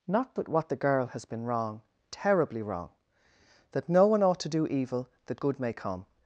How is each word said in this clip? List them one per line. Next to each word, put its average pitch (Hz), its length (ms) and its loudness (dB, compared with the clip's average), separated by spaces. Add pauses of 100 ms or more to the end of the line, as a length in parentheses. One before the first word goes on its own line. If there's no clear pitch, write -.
Not 220 260 -2
but - 140 -6
what 160 220 0
the 139 80 -2
girl 135 320 2
has - 180 -10
been 113 200 -8
wrong, 113 360 -4 (300)
terribly 151 500 0
wrong; 90 280 -6 (840)
that - 180 -4
no 185 180 8
one 214 140 4
ought 180 180 4
to 160 100 -6
do 160 180 0
evil 127 400 -2 (200)
that - 140 -6
good 135 220 -2
may 120 120 -2
come. 95 340 -8 (180)